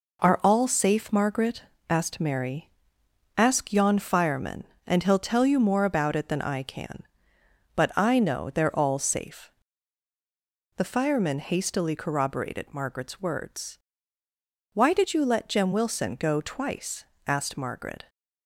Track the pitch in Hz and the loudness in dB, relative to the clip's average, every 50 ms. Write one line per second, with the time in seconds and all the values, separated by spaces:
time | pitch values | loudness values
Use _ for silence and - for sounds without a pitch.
0 | _ _ _ _ - 180 175 - - 196 214 233 254 254 - - - 196 208 220 | _ _ _ _ 4 4 4 6 6 4 4 4 2 0 0 2 4 4 2 2
1 | - - - 202 202 208 208 - 226 233 233 - - _ _ _ _ - 175 165 | 0 0 0 2 2 2 0 0 -2 -2 -2 -8 -16 _ _ _ _ -2 0 0
2 | 165 - - - 165 143 139 131 127 127 131 151 - _ _ _ _ _ _ _ | 0 -4 -4 -4 -2 -2 0 -2 -4 -4 -6 -8 -12 _ _ _ _ _ _ _
3 | _ _ _ _ _ _ _ - 214 254 254 - - - 202 202 202 202 208 202 | _ _ _ _ _ _ _ 4 4 4 4 0 -4 0 2 4 4 4 2 2
4 | - - - 175 175 156 139 131 - - - - - - _ _ _ - 180 180 | 0 0 2 2 2 2 0 -2 -4 -8 -10 -12 -16 -18 _ _ _ 0 0 2
5 | 175 196 196 190 - - 233 240 254 269 285 277 233 202 196 196 202 196 185 160 | 4 4 2 2 2 0 2 2 4 4 4 4 4 4 4 2 2 2 2 0
6 | 147 151 151 151 151 - 156 143 - - 143 131 135 - - - - - - - | 0 0 -2 -2 -2 -2 -4 -4 -2 -4 -4 -4 -6 -8 -10 -12 -12 -12 -12 -16
7 | - _ _ _ _ _ _ _ _ _ _ _ _ _ _ - 160 - - - | -16 _ _ _ _ _ _ _ _ _ _ _ _ _ _ 0 0 2 2 2
8 | 196 226 254 254 220 165 127 69 76 - - 165 156 - - - 147 139 135 139 | 2 4 4 4 4 2 0 -2 -4 -4 0 0 0 2 2 2 0 0 0 -2
9 | - - - - - - - - - - _ _ _ _ _ _ _ _ _ _ | -2 -2 -2 -2 -4 -8 -16 -20 -20 -20 _ _ _ _ _ _ _ _ _ _
10 | _ _ _ _ _ _ _ _ _ _ _ _ _ _ _ - 185 - - 247 | _ _ _ _ _ _ _ _ _ _ _ _ _ _ _ -6 -6 -2 -2 -2
11 | 262 294 294 247 190 156 135 143 - - 180 180 196 - - 202 175 160 156 - | 0 0 0 0 0 0 -2 -4 -4 -2 -2 -2 -2 -2 -4 -2 -2 -2 -4 -4
12 | - 175 151 147 135 139 - 135 104 - - - - - - 143 139 131 - 131 | -4 -4 -2 0 -2 -2 -2 -6 -6 -6 -8 -10 -10 -10 -8 -8 -8 -6 -6 -8
13 | 127 - - _ 190 175 143 - - - _ - - - - _ _ _ _ _ | -10 -10 -12 _ -6 -4 -4 -4 -6 -10 _ -12 -12 -12 -14 _ _ _ _ _
14 | _ _ _ _ _ _ _ _ _ _ _ _ _ _ _ 202 233 294 370 381 | _ _ _ _ _ _ _ _ _ _ _ _ _ _ _ 2 2 4 4 2
15 | 392 - - 320 294 247 233 214 - - - 214 190 185 185 214 233 226 - - | 2 2 2 0 2 2 0 -2 -2 0 0 0 2 2 0 0 -2 -2 -2 -4
16 | 127 95 113 - - 156 151 151 - - - - 269 269 - - - - - - | -4 -6 -4 -2 0 0 0 0 -2 -4 -8 -6 -6 -6 -6 -6 -8 -12 -12 -12
17 | - _ _ _ _ - 143 143 - - - - 135 123 113 - - - - - | -14 _ _ _ _ -2 -2 -2 -2 -6 -8 -6 -6 -8 -8 -8 -10 -12 -12 -12
18 | - _ _ _ _ _ _ _ _ | -16 _ _ _ _ _ _ _ _